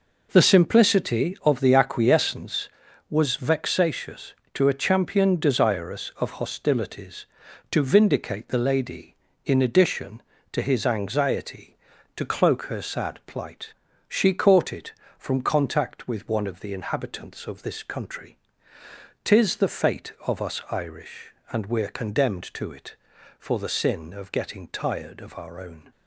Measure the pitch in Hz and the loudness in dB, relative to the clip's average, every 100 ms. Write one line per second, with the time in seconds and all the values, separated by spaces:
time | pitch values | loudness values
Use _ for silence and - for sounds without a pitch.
0 | _ _ _ 180 - 185 170 226 214 196 | _ _ _ 4 6 6 6 6 6 2
1 | - 117 156 190 156 131 131 131 131 - | 0 -2 -2 0 0 4 6 6 4 2
2 | 113 156 - - 85 - - _ _ - | 4 4 2 -8 -8 -8 -10 _ _ -20
3 | _ 151 143 - 127 160 - - 170 - | _ -2 0 -2 0 0 0 0 0 0
4 | - - - _ _ - 139 135 - 190 | -12 -14 -18 _ _ 0 2 2 0 2
5 | 180 196 190 180 151 123 113 92 85 101 | 2 2 2 2 2 4 2 2 -6 -10
6 | - - 104 - 120 - - 127 101 - | -12 -6 -6 -4 -8 -2 -2 0 -2 -8
7 | 95 - - _ - - _ 156 131 196 | -14 -16 -20 _ -20 -20 _ -2 4 6
8 | 214 156 - 98 - 123 127 135 127 80 | 6 2 0 -8 -2 -2 2 0 -2 -10
9 | - _ _ _ - 131 127 147 180 - | -16 _ _ _ 0 2 4 4 4 0
10 | - 117 _ _ _ - 110 123 127 110 | -10 -14 _ _ _ -4 0 0 0 -2
11 | 98 120 143 104 - - - _ _ _ | -2 -2 0 -2 -6 -16 -20 _ _ _
12 | _ - 135 - 175 131 - 107 - - | _ -8 -6 2 2 2 -2 -8 -6 -6
13 | 90 - - - 87 - - _ _ _ | -6 -8 -12 -10 -10 -14 -20 _ _ _
14 | _ - 190 185 202 190 - 90 - - | _ 0 0 4 6 6 4 -10 -12 -20
15 | - _ - 131 127 147 139 156 131 - | -20 _ -2 0 2 2 2 0 -2 -6
16 | - 107 - 110 101 90 104 95 - 139 | -8 -8 -2 -2 -2 -6 -8 -8 -6 -6
17 | 123 - 95 - - 98 120 - - - | -6 -12 -16 -12 -12 -8 -10 -10 -8 -8
18 | 107 - - _ _ _ _ - - - | -8 -12 -16 _ _ _ _ -20 -20 -20
19 | - _ - 214 208 - 185 - 147 85 | -20 _ 4 6 6 0 -2 2 0 0
20 | - - - 104 95 - - 104 85 80 | -10 -8 -4 -4 -4 -8 -6 -6 -6 -12
21 | - - - _ _ 117 101 117 104 - | -16 -18 -20 _ _ -6 -2 -4 -4 -6
22 | 110 110 135 92 - - 92 69 - - | -4 0 0 -2 -8 -8 -8 -10 -18 -20
23 | _ _ - _ - 117 98 - 143 95 | _ _ -20 _ -4 -4 -2 -2 -2 -2
24 | 80 98 98 - 101 98 85 - 143 92 | -8 -12 -6 -6 -6 -12 -12 -6 -4 -4
25 | 76 - 78 - 85 85 92 80 - _ | -8 -14 -14 -14 -12 -12 -12 -14 -20 _